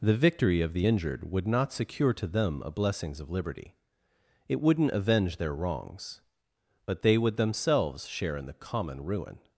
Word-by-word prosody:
The 110 Hz, 0 st, +5 dB
victory 120 Hz, -, +4 dB
of 80 Hz, -1 st, -1 dB
the 90 Hz, +4 st, +2 dB
injured 85 Hz, -, 0 dB
would 95 Hz, 0 st, -2 dB
not 125 Hz, +5 st, +1 dB
secure 120 Hz, +3 st, +1 dB
to 105 Hz, -, -6 dB
them 95 Hz, -7 st, -1 dB
a -, -, -8 dB
blessings 100 Hz, -8 st, -2 dB
of 75 Hz, -, -12 dB
liberty; 90 Hz, +1 st, -6 dB, 0.7 s
it -, -, -1 dB
wouldn't 155 Hz, -2 st, +4 dB
avenge 100 Hz, -4 st, +2 dB
their 80 Hz, -3 st, -3 dB
wrongs, 80 Hz, -2 st, -6 dB, 0.6 s
but -, -, -4 dB
they 110 Hz, 0 st, +6 dB
would 115 Hz, -1 st, +2 dB
themselves 110 Hz, 0 st, +1 dB
share 70 Hz, -, -4 dB
in 70 Hz, -, -9 dB
the 70 Hz, -, -11 dB
common 70 Hz, +1 st, -6 dB
ruin. 95 Hz, +1 st, -6 dB
100 Hz, 175 wpm, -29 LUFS, 85-115 Hz, 0.7 s, they